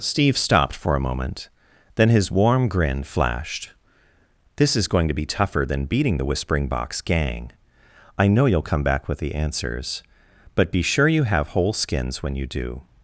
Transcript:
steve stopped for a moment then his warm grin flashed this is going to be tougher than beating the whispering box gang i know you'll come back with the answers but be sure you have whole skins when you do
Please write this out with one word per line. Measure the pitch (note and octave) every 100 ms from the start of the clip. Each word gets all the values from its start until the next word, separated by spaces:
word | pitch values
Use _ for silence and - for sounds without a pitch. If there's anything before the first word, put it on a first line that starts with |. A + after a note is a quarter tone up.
steve | - - C#3+
stopped | B2+ - F#2+ C2+
for | - -
a | C#2+
moment | C2 B1+ B1+ - - _ _ _ _
then | - A2
his | A#2 F#2
warm | F#2 A2 B2+ B2
grin | F#2 D2+ C2+
flashed | C#2 - B1+ A#1+ D2 - - _ _ _ _ _ _ _ _ -
this | C#3+
is | A2+ F#2+
going | F#2 D#2+
to |
be | D2 D2+
tougher | - G2 D#2+ C2+
than | C#2
beating | C#2 B2+ D3+ D2+
the | C2+
whispering | C#2+ - D2+ C2+
box | B1 A#1+ -
gang | - E2+ C#2+ A#1 A#1+ _ _ _ _ - - -
i | G2+
know | G#2 C3+
you'll | E2+
come | - D#2
back | C#2+ C2+ -
with | D2
the | D2+ D2
answers | D2+ - B1+ A#1 C2 - _ _ _ _ - -
but | F#2
be | F#2
sure | E2 - D3+
you | D#3+
have | B2+ D#2+ D2+
whole | G2 F#2
skins | G#2+ - D2+ B1 -
when | D2
you | C2+ C2
do | - B1 B1 - _